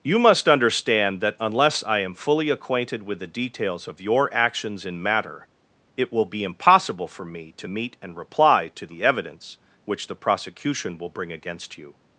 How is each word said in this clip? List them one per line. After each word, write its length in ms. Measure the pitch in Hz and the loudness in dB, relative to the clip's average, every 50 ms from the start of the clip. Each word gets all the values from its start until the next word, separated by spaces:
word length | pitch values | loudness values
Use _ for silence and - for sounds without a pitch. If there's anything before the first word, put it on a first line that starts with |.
| _ | _
You 140 | 139 180 | 2 2
must 300 | 233 240 233 190 - - | 6 6 6 6 6 6
understand 720 | 160 151 135 120 113 - - - 135 113 107 104 98 98 92 | 4 4 6 4 2 2 0 0 2 2 4 4 2 0 0
that 140 | 104 104 107 _ | -2 -2 -2 _
unless 440 | 110 110 107 123 143 151 147 - - | -6 -2 2 2 2 2 2 -2 -2
I 160 | 104 110 104 | -2 -2 -2
am 160 | 98 92 92 | -2 -4 -8
fully 340 | - - 147 151 156 156 151 | -6 0 0 2 2 2 -2
acquainted 540 | 135 - - - 127 123 123 - 127 113 101 | -2 -4 -2 -2 -2 -2 -2 -4 -8 -10 -6
with 160 | 101 101 87 | -8 -8 -8
the 80 | 92 | -8
details 600 | 87 - 117 123 123 - - 110 95 87 85 - | -10 -8 -8 -8 -8 -4 -4 -4 -2 -4 -4 -10
of 140 | - 87 - | -14 -14 -8
your 320 | 92 104 113 131 139 - 101 | -2 2 2 4 2 2 2
actions 500 | 117 117 117 - - - 110 104 95 87 | 2 2 2 0 -4 -6 -6 -8 -8 -8
in 200 | 95 87 85 87 | -10 -8 -4 -2
matter, 440 | 101 110 110 98 85 76 - - _ _ _ _ _ _ _ _ _ _ | 0 0 0 -2 -4 -14 -18 -20 _ _ _ _ _ _ _ _ _ _
it 160 | - 127 - | -4 -4 0
will 140 | 117 113 107 | 0 0 0
be 180 | 92 - 107 101 | 0 -2 -4 -4
impossible 640 | 92 90 _ - - 185 185 - - 104 87 90 | -6 -6 _ 6 6 6 6 4 -2 -8 -8 -8
for 160 | 80 - - 92 | -10 -10 -14 -12
me 300 | 85 85 85 80 80 - | -12 -12 -14 -14 -16 -18
to 100 | - - | -14 -12
meet 320 | 90 98 110 117 123 - _ | -8 -6 -6 -8 -8 -10 _
and 160 | - 90 85 | -16 -14 -14
reply 560 | 85 80 _ - - 156 151 131 95 85 80 _ | -14 -16 _ 2 4 6 6 6 4 2 -4 _
to 100 | - 92 | -16 -16
the 180 | 78 85 85 101 | -16 -8 0 0
evidence 540 | 131 131 110 85 78 76 - - - - _ _ _ _ _ _ | 2 2 2 -6 -8 -14 -16 -20 -20 -20 _ _ _ _ _ _
which 240 | 104 101 - - - | -6 -6 -6 -6 -12
the 80 | 95 | -12
prosecution 800 | _ - 110 101 95 - 95 90 - - 147 143 - - 98 87 82 | _ 0 0 0 0 0 -14 -16 -6 -4 -4 -4 -4 -6 -8 -8 -8
will 120 | 87 87 | -10 -10
bring 240 | _ 104 92 85 85 | _ -8 -8 -8 -10
against 420 | 78 - 90 87 78 - - - | -10 -8 -10 -10 -10 -12 -16 -16
you." 200 | - 78 71 - _ _ _ _ | -16 -18 -18 -20 _ _ _ _